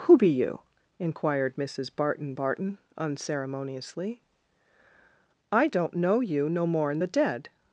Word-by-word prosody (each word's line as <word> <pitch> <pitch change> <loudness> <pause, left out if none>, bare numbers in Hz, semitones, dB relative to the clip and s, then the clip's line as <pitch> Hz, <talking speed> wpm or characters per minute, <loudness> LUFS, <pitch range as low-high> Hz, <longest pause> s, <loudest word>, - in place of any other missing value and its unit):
"Who 345 -1 +12
be 200 -9 +6
you?" 135 -5 0 0.4
inquired 145 -5 -1
Missus 135 -2 -5
Barton 150 -1 -2
Barton, 145 +10 -3 0.2
unceremoniously; 140 - -5 1.3
"I 305 - +6
don't 175 - 0
know 180 +7 +3
you 150 - 0
no 170 0 +1
more'n 155 -2 +1
the 180 +1 0
dead." 295 +9 +1
155 Hz, 125 wpm, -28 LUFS, 140-180 Hz, 1.3 s, Who